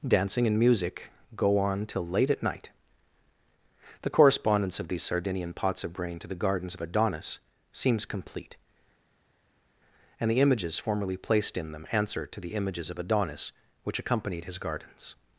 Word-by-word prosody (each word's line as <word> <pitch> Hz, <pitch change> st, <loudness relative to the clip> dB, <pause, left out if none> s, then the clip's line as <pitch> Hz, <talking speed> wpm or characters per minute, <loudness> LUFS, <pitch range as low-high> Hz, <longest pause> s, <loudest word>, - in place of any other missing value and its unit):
Dancing 100 Hz, +6 st, +4 dB
and 105 Hz, -1 st, +2 dB
music 110 Hz, -6 st, +2 dB, 0.2 s
go 100 Hz, 0 st, +3 dB
on 100 Hz, +1 st, 0 dB
till 90 Hz, -5 st, -4 dB
late 125 Hz, +11 st, +2 dB
at -, -, -1 dB
night. -, -, -4 dB, 1.3 s
The -, -, -2 dB
correspondence 105 Hz, -, +5 dB
of -, -, -5 dB
these 90 Hz, -2 st, +1 dB
Sardinian 90 Hz, -1 st, -1 dB
pots 95 Hz, +1 st, 0 dB
of 85 Hz, -, -6 dB
brain 85 Hz, -1 st, -5 dB
to -, -, -12 dB
the -, -, -5 dB
gardens 90 Hz, -1 st, -1 dB
of 90 Hz, -, -11 dB
Adonis 90 Hz, 0 st, +1 dB, 0.3 s
seems 115 Hz, -5 st, +2 dB
complete, 100 Hz, -4 st, -9 dB, 1.6 s
and 115 Hz, -1 st, +2 dB
the 120 Hz, -, +2 dB
images 115 Hz, -, +4 dB
formerly 100 Hz, -3 st, -2 dB
placed 105 Hz, +1 st, +1 dB
in 80 Hz, -3 st, -5 dB
them 75 Hz, +1 st, -12 dB
answer 105 Hz, -1 st, 0 dB
to -, -, -12 dB
the 85 Hz, -1 st, -8 dB
images 95 Hz, -6 st, -3 dB
of -, -, -8 dB
Adonis 90 Hz, -5 st, 0 dB, 0.3 s
which -, -, -2 dB
accompanied 100 Hz, -8 st, -2 dB
his 90 Hz, +1 st, -6 dB
gardens. -, -, -7 dB
95 Hz, 160 wpm, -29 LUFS, 90-110 Hz, 1.6 s, correspondence